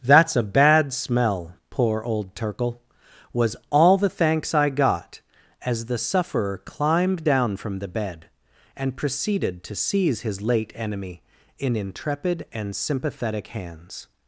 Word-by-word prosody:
"That's 155 +5 +8
a 120 - +4
bad 140 +7 +5
smell, 115 -9 0 0.2
poor 110 -3 0
old 105 -4 -4
turkle," 120 +2 -4 0.5
was 115 -2 +1 0.2
all 170 +6 +7
the 200 0 +2
thanks 160 -3 +1
I 145 -2 +3
got 135 - 0 0.4
as 115 -2 -2
the 120 0 -3
sufferer 115 - 0
climbed 165 +4 +1
down 130 -9 +2
from 100 -2 -6
the 100 - -6
bed 90 -5 -6 0.5
and 135 -1 -3
proceeded 145 - -2
to 105 - -8
seize 170 - +1
his 105 -4 -4
late 110 0 0
enemy 100 -6 -6 0.3
in 130 -4 -1
intrepid 145 - -3
and 105 -3 -5
sympathetic 125 -7 -3
hands. 85 -6 -10
120 Hz, 140 wpm, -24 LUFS, 105-145 Hz, 0.5 s, That's